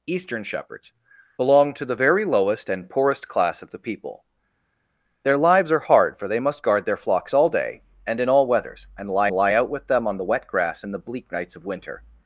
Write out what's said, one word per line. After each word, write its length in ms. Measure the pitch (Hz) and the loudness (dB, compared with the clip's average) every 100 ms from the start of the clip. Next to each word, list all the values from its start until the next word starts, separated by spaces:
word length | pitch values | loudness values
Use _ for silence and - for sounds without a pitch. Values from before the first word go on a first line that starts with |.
| - | -6
Eastern 360 | 175 - 117 | -8 -6 -10
shepherds 500 | 101 76 - - - _ _ - _ - | -6 -10 -10 -18 -20 _ _ -20 _ -4
belong 360 | 127 143 143 | 4 6 4
to 120 | 131 | 0
the 100 | 127 | -6
very 300 | 117 135 185 | 2 2 2
lowest 460 | 202 113 98 107 - | 2 2 2 0 -4
and 200 | 95 92 | -6 -4
poorest 380 | 135 139 135 - | 0 0 0 -4
class 340 | 104 85 82 | 0 0 -2
of 80 | 90 | -14
the 100 | 104 | -12
people; 440 | - 95 69 50 _ _ _ _ _ _ _ _ _ _ | -10 -8 -10 -16 _ _ _ _ _ _ _ _ _ _
their 120 | 139 139 | 0 2
lives 360 | 165 190 165 | 4 4 4
are 180 | 156 - | -2 4
hard, 260 | 131 85 - | 4 4 -2
for 120 | 98 | -4
they 100 | 113 | -2
must 240 | 135 147 | -2 -2
guard 240 | 117 104 98 | 0 0 0
their 100 | 101 | -4
flocks 380 | - 92 - | 0 -2 0
all 140 | 135 165 | 2 2
day 340 | 98 60 - _ _ - | 0 -4 -10 _ _ -8
and 140 | 113 | -4
in 80 | 123 | 2
all 180 | 135 131 | 2 4
weathers, 400 | 117 - - - - | 0 -2 -18 -20 -14
and 140 | 101 | -4
lie 220 | 95 104 | 0 2
lie 220 | 92 98 | 2 2
out 160 | 107 120 | 2 0
with 180 | 139 - | -6 -2
them 180 | 127 | 0
on 120 | 113 98 | 0 -4
the 100 | 92 | -2
wet 180 | 123 | -4
grass 380 | - 95 85 80 | -2 -2 -2 -6
in 80 | 101 | -10
the 80 | 101 | -10
bleak 320 | - 123 _ | -10 -12 _
nights 240 | 87 87 | -8 -8
of 80 | 87 | -12
winter. 400 | 90 92 78 64 - _ | -10 -10 -10 -16 -18 _